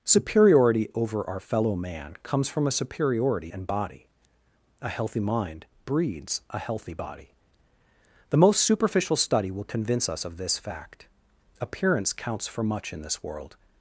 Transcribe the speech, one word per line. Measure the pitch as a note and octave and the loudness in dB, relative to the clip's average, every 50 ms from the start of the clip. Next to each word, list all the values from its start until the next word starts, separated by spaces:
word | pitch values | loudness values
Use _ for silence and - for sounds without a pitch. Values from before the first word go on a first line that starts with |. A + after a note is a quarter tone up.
| _ | _
Superiority | - - G#3 - - - A3 G#3+ G#3 E3 C#3 B2 A#2+ A2+ A2+ A2 - - | 6 4 4 4 4 6 8 8 10 10 8 8 6 4 2 0 -2 -2
over | A#2 A#2 G#2+ A2 G#2 F#2+ - | -2 -2 -2 -2 -4 -4 -4
our | F#2+ F#2+ | -6 -8
fellow | - _ A#2+ A2+ A2+ A2 G2+ | -6 _ 0 0 2 0 0
man | F2+ F2+ F2+ E2+ D#2 C#2+ D2 - - - | -2 -4 -6 -8 -8 -10 -12 -16 -16 -6
comes | - - C#3 C3+ - | -2 0 0 0 -2
from | - D3+ D3 | -2 -2 -2
a | C#3 | 0
superiority | C3 - C3+ - - - D#3 C3+ B2 A2+ B2 C3+ A#2 F2 D#2 E2 | -2 -2 -6 -6 -4 -2 -2 0 0 0 0 0 0 -2 -4 -8
and | - F#2 F#2 | -10 -8 -6
body. | - G2 G#2 G2+ - B1+ - _ _ _ _ _ _ _ _ _ _ _ _ _ _ _ _ | -4 -2 -2 -2 -4 -8 -18 _ _ _ _ _ _ _ _ _ _ _ _ _ _ _ _
A | - | -8
healthy | A#2 - - A2+ G#2+ - A2+ | -8 -4 -4 -6 -4 -2 -2
mind | G2+ G2+ A2+ A#2 G2+ E2 D#2+ D#2+ - _ _ _ _ | -2 0 0 -2 -2 -4 -8 -14 -18 _ _ _ _
breeds | - C#3 D#3 F3 C3+ F2+ D#2+ F2+ F#2 - - _ _ | -2 -2 0 0 -2 -4 -8 -8 -8 -8 -10 _ _
a | - - | -10 -8
healthy | - - A2+ G#2+ - - E2 | -6 -6 -6 -6 -6 -10 -10
body. | - E2 D2+ D2 C#2+ C2 _ _ _ _ _ _ _ _ _ _ _ _ _ _ _ _ _ _ _ _ _ | -10 -10 -10 -12 -16 -18 _ _ _ _ _ _ _ _ _ _ _ _ _ _ _ _ _ _ _ _ _
The | - | 4
most | D3 F3 G3+ G3+ - | 6 6 6 6 4
superficial | - - A3 G#3+ - G#3 - G3 - - D#3+ | 2 2 2 2 2 2 2 0 0 0 -2
study | - - - - A2+ G2+ F#2+ | -2 0 2 2 0 0 -2
will | F#2 G2 G#2 | -6 -8 -8
convince | - - A2+ G#2+ A2+ A#2+ A#2+ - | -6 -4 -4 -2 0 -2 -2 -2
us | - D#2+ - - | -4 -6 -6 -8
of | F2 E2 | -10 -8
this | E2+ F#2 F2 - - | -8 -6 -6 -6 -6
fact. | - F#2 E2+ D#2+ D2+ - - _ - _ _ _ _ _ _ _ _ _ _ _ | -6 -10 -10 -10 -12 -16 -20 _ -20 _ _ _ _ _ _ _ _ _ _ _
Appearance | A#2+ - - - - F#3+ F3 A#2 G2 - - | -10 -10 -6 0 2 2 2 2 0 -2 -6
counts | - - A#2+ A2+ G2+ - | -6 -6 -6 -6 -6 -6
for | - - - A2 | -8 -4 -2 -2
much | G#2+ G#2+ G2+ - - F2 | -2 -2 -2 -6 -8 -10
in | D#2+ | -10
this | D#2 D#2 - - - | -8 -8 -8 -8 -6
world. | E2+ D2+ D2+ C2+ E2+ - _ _ _ _ _ | -10 -8 -10 -10 -12 -16 _ _ _ _ _